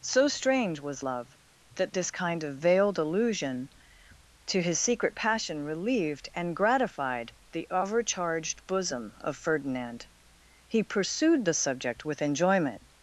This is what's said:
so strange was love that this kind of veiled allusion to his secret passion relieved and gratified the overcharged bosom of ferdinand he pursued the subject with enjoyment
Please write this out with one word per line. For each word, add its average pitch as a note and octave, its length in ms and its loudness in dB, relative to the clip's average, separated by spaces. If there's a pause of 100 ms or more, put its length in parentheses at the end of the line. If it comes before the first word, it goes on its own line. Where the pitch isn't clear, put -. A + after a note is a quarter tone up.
so C4+ 240 4
strange B3+ 520 2
was C#3+ 240 -6
love B2+ 360 -6 (380)
that - 180 0
this F3+ 160 0
kind E3+ 360 -2
of C#3 120 -6
veiled F3+ 420 6
allusion D#3 720 0 (800)
to F#3 160 0
his E3 160 0
secret - 380 0
passion G#3+ 480 -2
relieved D#3+ 680 -2
and F3 220 -4
gratified D3 800 0 (180)
the E3 180 -8
overcharged F#3 960 -2
bosom C#3+ 520 -4
of C#3+ 160 -4
ferdinand B2+ 720 -2 (600)
he A3+ 160 2
pursued C#4 600 2
the E3 80 2
subject C3 520 -4
with D3+ 160 -4
enjoyment D3 600 2 (200)